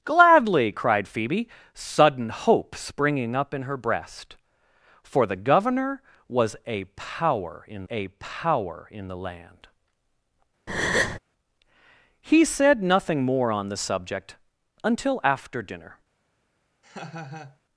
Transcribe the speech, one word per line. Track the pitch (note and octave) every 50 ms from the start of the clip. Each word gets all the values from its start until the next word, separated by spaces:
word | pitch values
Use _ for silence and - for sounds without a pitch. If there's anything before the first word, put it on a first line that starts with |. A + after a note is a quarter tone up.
| _
"Gladly!" | - D4 F4 F4 F4 E4 D#4 A#3+ G#3+ F3+ D3 A#2 G#2+
cried | - - - B2 G#2+ G#2 G2
Phoebe, | - - A#2 A2 A#2+ D#3+ G#3+ A#3 _ - - - _ _
sudden | - - - - - D3+ D3+ C#3 B2+ A#2 A2
hope | - - - A#3 G#3+ A#2 - _ -
springing | - - - - - C#3+ D3 D3 C#3 A#2+ A2+ A#2+
up | C3+ C#3+ _ -
in | C#3 C3
her | C3 C#3
breast, | C3 A2 A#2 G#2 E2+ D#2+ - - - - _ - _ _ _ _ _ _ _ _ _ _ _ _ _ _
for | - - C#3+ A#2
the | F#2 G2
governor | F#2 G#2 C3 D3 F#3 G3+ B3+ B3+ C4 C4 C4+ C#4 C4 _ _ _ _ _
was | _ A#2+ B2 A#2 G#2+ - - _
a | - A2+ G2+ F#2+ - _
power | - - - - - E3 D#3+ C3+ G#2+ F2+ E2 E2 D#2+ -
in | - G#2+ G2 F#2+ -
a | A#2+ A2 G2 F#2+ _ _
power | - - - - - E3 D#3 B2 G2+ E2+ D#2+ D#2 D#2+ -
in | - G#2+ G2
the | F#2+ F#2
land. | F2+ F#2 F#2 F2 E2+ E2+ F#2 F2+ _ - _ _ _ _ _ _ _ _ _ _ _ _ _ _ _ _ _ _ _ _ - - - - - - - - - - - _ _ _ _ _ _ _ _ _ _ _ _ _ _ _ _ _ _ _ _
He | _ - D#4 D#4+ D#4+
said | - - - C#4 C#4+ C#4+ A3+
nothing | F#3+ F3+ F#3 G3 - - E3 C#3+ B2+
more | B2+ C3 C3 B2 A#2
on | G#2+ G#2 G2+ G2+
the | G2+
subject | F#2+ - - G2+ F#2+ F2+ F2+ G2+ F#2+ _ - - _ _ _ _ _ _ _ _ _ -
until | A3 A#3 - - C4+ C4+ A3 -
after | C#3 C#3 - - - - B2
dinner. | G#2 - F#2+ E2+ D#2+ - - _ _ _ _ _ _ _ _ _ _ _ _ _ _ _ _ _ _ _ - - E3 C#3 D#3+ E3 D#3 C3+ D#3 D#3 D3 C3+ _ _ _ _ _